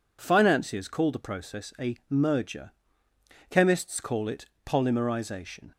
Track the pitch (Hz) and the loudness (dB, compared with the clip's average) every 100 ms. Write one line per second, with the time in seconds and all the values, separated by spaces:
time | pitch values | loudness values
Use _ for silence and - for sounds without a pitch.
0 | _ _ - 185 214 143 - 101 95 - | _ _ 2 6 6 4 0 -8 -8 -2
1 | 160 123 - 95 - 104 - - 127 120 | -2 -2 -8 -10 -8 -12 -12 -8 -8 -8
2 | _ 139 151 143 107 - 69 _ _ _ | _ 0 2 0 -2 -10 -14 _ _ _
3 | _ _ _ - _ 180 185 180 - - | _ _ _ -20 _ 4 4 2 -2 -10
4 | - 117 107 120 - _ - 143 127 120 | -4 -4 -4 -6 -12 _ 0 2 2 2
5 | 120 117 107 98 87 - - | 0 -2 -6 -10 -12 -16 -20